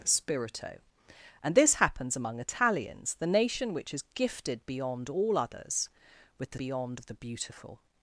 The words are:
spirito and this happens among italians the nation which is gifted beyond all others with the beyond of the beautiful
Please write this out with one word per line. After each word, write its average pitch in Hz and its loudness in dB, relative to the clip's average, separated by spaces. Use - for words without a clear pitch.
spirito - -2
and 156 0
this 196 10
happens 135 2
among 117 -4
italians 180 -2
the 160 -2
nation 220 2
which - -6
is 143 -8
gifted 160 -2
beyond 127 -4
all 190 2
others - -4
with 131 -8
the 135 -10
beyond 127 -4
of 123 -12
the 120 -12
beautiful - -10